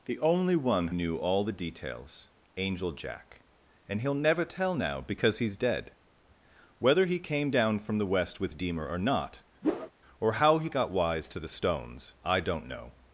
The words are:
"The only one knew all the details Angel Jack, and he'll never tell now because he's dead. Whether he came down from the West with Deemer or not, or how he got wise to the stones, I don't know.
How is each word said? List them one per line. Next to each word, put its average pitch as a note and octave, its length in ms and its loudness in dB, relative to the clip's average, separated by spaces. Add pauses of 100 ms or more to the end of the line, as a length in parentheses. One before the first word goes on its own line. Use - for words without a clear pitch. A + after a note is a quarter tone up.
"The - 140 -4
only F3+ 360 4
one A2 340 2
knew E2+ 260 0
all F#2+ 280 2
the G#2+ 80 -2
details C2+ 760 -8 (260)
Angel F#2 360 -2
Jack, - 520 -12 (440)
and G2+ 120 -2
he'll C#3 140 0
never D#3 300 2
tell F#3 300 -2
now D2+ 260 0
because G#2 380 2
he's G#2 180 -2
dead. G2+ 360 -2 (880)
Whether D#3 280 6
he F3 120 0
came D3 320 -2
down A2 280 4
from G#2+ 200 -2
the G#2 80 2
West F#2 340 2
with F#2 180 -4
Deemer E2+ 280 -2
or D#2+ 120 -4
not, F#2+ 440 -2 (760)
or A2 140 2
how D3+ 240 6
he D#3+ 120 -2
got A2+ 220 0
wise E2 380 0
to F2+ 100 -8
the D2+ 80 -8
stones, B1+ 680 -4 (100)
I F#2 160 2
don't D#2+ 280 -4
know. A#1+ 240 -12 (220)